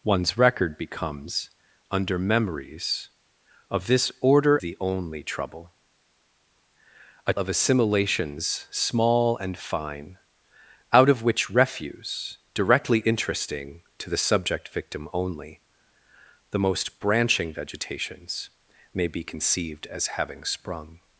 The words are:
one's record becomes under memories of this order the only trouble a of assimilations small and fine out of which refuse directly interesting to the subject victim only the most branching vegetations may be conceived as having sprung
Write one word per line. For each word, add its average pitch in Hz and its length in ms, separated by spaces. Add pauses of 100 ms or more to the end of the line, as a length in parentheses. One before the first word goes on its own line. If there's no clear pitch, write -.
one's 92 320
record 117 440
becomes 73 720 (400)
under 95 260
memories 90 920 (600)
of 92 160
this 123 340
order 143 400
the 87 220
only 90 420
trouble 80 480 (1600)
a 101 120
of 95 120
assimilations 101 1200
small 117 680
and 95 200
fine 76 600 (760)
out 131 180
of 120 120
which 113 280
refuse - 880 (160)
directly 113 460
interesting 78 840 (180)
to - 100
the 85 80
subject 90 520
victim 78 440
only 82 460 (920)
the 101 100
most 95 400
branching 104 540
vegetations 76 960 (420)
may 90 140
be 82 160
conceived 80 640
as - 320
having 73 260
sprung 82 560 (200)